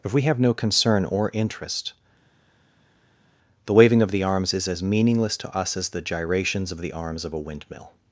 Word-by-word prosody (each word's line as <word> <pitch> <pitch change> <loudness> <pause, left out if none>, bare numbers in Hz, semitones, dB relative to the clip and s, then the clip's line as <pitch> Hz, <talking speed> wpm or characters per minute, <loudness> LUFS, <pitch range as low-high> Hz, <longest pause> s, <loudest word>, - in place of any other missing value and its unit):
If - - -7
we 140 0 +3
have 155 -3 +1
no 125 -1 +4
concern 105 -2 +2
or 100 +4 -2
interest, 110 0 -5 1.7
the - - -3
waving 115 +1 +8
of 100 - -1
the 100 -1 -1
arms 95 -1 0
is 95 0 -2
as 90 -1 -5
meaningless 110 +2 +1
to - - -11
us 95 0 -2
as 90 0 -3
the 90 - -8
gyrations 90 +3 -3
of 85 - -13
the 85 -3 -7
arms 80 0 -8
of 85 -2 -9
a 80 - -6
windmill. 75 -1 -14
95 Hz, 190 wpm, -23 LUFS, 90-110 Hz, 1.7 s, waving